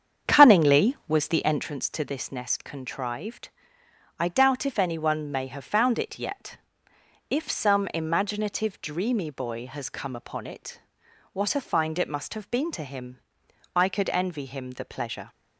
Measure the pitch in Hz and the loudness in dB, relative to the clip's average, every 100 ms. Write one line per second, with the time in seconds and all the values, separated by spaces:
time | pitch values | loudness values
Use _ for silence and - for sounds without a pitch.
0 | _ _ - - 285 185 147 143 208 - | _ _ 0 8 10 10 8 6 4 0
1 | - 156 - 165 156 151 - 143 - - | 0 0 2 0 0 -2 -4 -8 -8 -6
2 | 139 139 - 131 123 - - 139 127 - | -6 -6 -6 -8 -6 -8 -8 -10 -10 -6
3 | 123 120 190 - - _ _ _ _ _ | -6 -4 -8 -12 -20 _ _ _ _ _
4 | _ _ 175 - 269 254 277 - 180 165 | _ _ 0 4 4 4 -2 0 0 0
5 | 156 156 147 139 131 135 - 208 254 202 | 0 0 -2 -4 -4 -8 -2 2 2 0
6 | - - 120 - - - _ _ _ _ | -4 -6 -6 -6 -14 -18 _ _ _ _
7 | _ _ _ 302 - - 208 202 196 - | _ _ _ -4 -2 -2 2 2 0 -4
8 | 160 165 202 208 208 - 214 - - 151 | -2 0 -2 -4 -4 -2 -4 -4 -8 -4
9 | 220 240 160 139 123 117 127 143 135 - | -2 0 -2 -4 -6 -6 -8 -8 -8 -8
10 | 135 123 - 123 113 - - - _ _ | -6 -8 -6 -8 -8 -12 -14 -16 _ _
11 | _ _ _ 190 202 285 - 170 160 160 | _ _ _ -4 -2 -2 0 0 2 -2
12 | - 147 - 220 - 247 330 - 131 135 | -2 -4 -6 -10 -4 -2 -2 -6 -8 -8
13 | 127 127 _ _ _ _ _ 175 190 - | -10 -14 _ _ _ _ _ 0 2 2
14 | 190 180 185 151 135 135 127 127 - - | 0 0 -2 -4 -6 -8 -8 -8 -10 -6
15 | 117 - 104 _ _ | -6 -6 -12 _ _